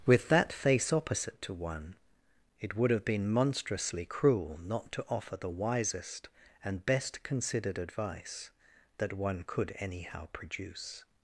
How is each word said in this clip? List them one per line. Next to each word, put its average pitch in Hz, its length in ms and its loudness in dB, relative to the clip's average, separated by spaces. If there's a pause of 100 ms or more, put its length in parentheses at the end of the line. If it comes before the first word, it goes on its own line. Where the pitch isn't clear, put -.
With 123 240 8
that 160 220 6
face - 400 2
opposite - 520 -2
to 98 100 -8
one, 82 420 -6 (640)
it 98 160 -6
would 120 160 4
have 107 140 2
been 104 240 2
monstrously 107 760 0
cruel 87 580 2
not 104 300 -4
to - 160 -6
offer 117 280 -4
the 92 140 -4
wisest 104 760 -2 (360)
and 98 220 -4
best - 360 0
considered 110 560 -2
advice 90 720 -6 (480)
that 101 140 0
one 95 340 -2
could - 320 -2
anyhow 90 540 -8
produce. - 720 -10 (200)